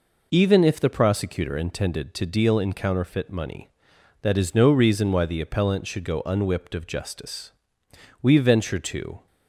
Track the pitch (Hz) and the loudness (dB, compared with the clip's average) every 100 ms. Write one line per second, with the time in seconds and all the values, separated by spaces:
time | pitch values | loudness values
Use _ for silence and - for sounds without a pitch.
0 | _ _ _ 165 190 202 160 - 135 - | _ _ _ 2 4 6 4 2 -4 2
1 | 110 101 92 - 73 71 85 - 95 80 | 2 2 -4 -6 -4 -4 -6 -2 -4 -4
2 | 71 - 90 107 113 110 98 90 98 92 | -8 -8 -4 0 0 2 -2 -4 -4 -4
3 | 90 98 - 92 73 50 - _ _ _ | -4 -8 -8 -8 -10 -12 -18 _ _ _
4 | _ _ 104 98 90 113 127 143 117 101 | _ _ -2 0 2 4 6 6 4 2
5 | 101 92 85 82 78 - 101 98 - 101 | 0 0 0 -4 -4 -2 -2 -2 -6 -10
6 | 87 80 - 95 98 87 - 85 80 - | -6 -6 -2 -2 0 -2 -4 -12 -8 -10
7 | - - - - - _ _ _ _ - | -10 -16 -14 -16 -16 _ _ _ _ -20
8 | - _ 123 151 123 113 - 92 - - | -20 _ 2 4 6 2 2 -6 -6 -10
9 | 82 - _ _ | -10 -14 _ _